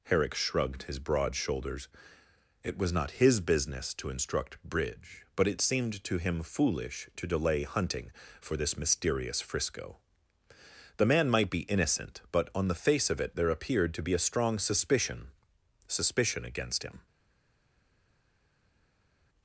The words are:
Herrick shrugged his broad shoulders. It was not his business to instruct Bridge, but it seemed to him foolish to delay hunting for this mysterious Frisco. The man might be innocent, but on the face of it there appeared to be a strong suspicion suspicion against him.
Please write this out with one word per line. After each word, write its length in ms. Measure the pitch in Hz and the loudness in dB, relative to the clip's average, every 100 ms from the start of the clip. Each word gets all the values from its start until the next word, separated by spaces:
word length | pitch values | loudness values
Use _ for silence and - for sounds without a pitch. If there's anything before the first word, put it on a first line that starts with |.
Herrick 300 | - 85 69 | 2 2 2
shrugged 480 | - - 82 67 67 | -2 0 0 0 -4
his 160 | - 67 | -8 -8
broad 360 | 71 73 69 | 0 0 0
shoulders. 520 | 67 - 67 65 65 - - - - _ _ _ _ | -2 -2 -2 -4 -8 -12 -20 -20 -20 _ _ _ _
It 140 | 127 92 | -8 -2
was 140 | 92 | 0
not 280 | 85 71 - | 0 -2 6
his 200 | 127 117 | 6 6
business 540 | 85 80 71 65 - | 2 2 2 -6 -8
to 140 | - 73 | -8 -8
instruct 520 | 65 - 78 - - | -6 -2 -2 -4 -12
Bridge, 640 | 78 82 73 - - - - | -6 -4 -4 -6 -18 -20 -10
but 120 | - 95 | 0 0
it 140 | - | 2
seemed 440 | - 131 120 107 | 0 0 -2 -6
to 140 | - 90 | -4 -2
him 240 | 87 85 | 0 -2
foolish 680 | 78 - 143 73 62 - - - | -4 0 2 2 -4 -10 -14 -10
to 120 | 87 | -2
delay 360 | 82 80 76 | 0 2 0
hunting 480 | 73 107 90 71 64 - - - | 0 -2 -2 -4 -8 -18 -20 -20
for 140 | - 76 | -8 -2
this 220 | 73 - | -2 -2
mysterious 640 | 76 - 82 67 62 - | -2 0 0 0 -2 -6
Frisco. 580 | - - - - 50 - _ _ _ _ _ - - - - - | -4 -4 -4 -8 -14 -16 _ _ _ _ _ -20 -20 -20 -20 2
The 80 | 107 | 4
man 240 | 156 143 | 6 6
might 200 | 113 98 | 4 4
be 100 | 87 | 0
innocent, 600 | - 101 82 - - - - | 0 2 2 0 -6 -16 0
but 180 | 85 82 | 0 0
on 140 | 95 95 | 0 0
the 60 | |
face 360 | 85 - 147 - | 2 2 2 0
of 100 | 71 | -2
it 180 | 69 82 | -2 0
there 140 | 85 | 0
appeared 440 | 80 - 120 85 | 0 0 2 2
to 80 | 82 | -2
be 100 | 82 | -2
a 60 | 87 | 0
strong 400 | - 123 117 110 | 0 0 0 0
suspicion 680 | - 101 - 127 - 58 55 - _ _ _ _ - | 0 -2 2 2 2 -6 -14 -20 _ _ _ _ -8
suspicion 580 | - 87 - - - | -4 0 2 0 -2
against 380 | 58 65 60 - | -6 -8 -4 -6
him. 180 | - - _ _ _ _ _ _ _ _ _ _ _ _ _ _ _ _ _ _ _ _ _ _ _ _ | -6 -14 _ _ _ _ _ _ _ _ _ _ _ _ _ _ _ _ _ _ _ _ _ _ _ _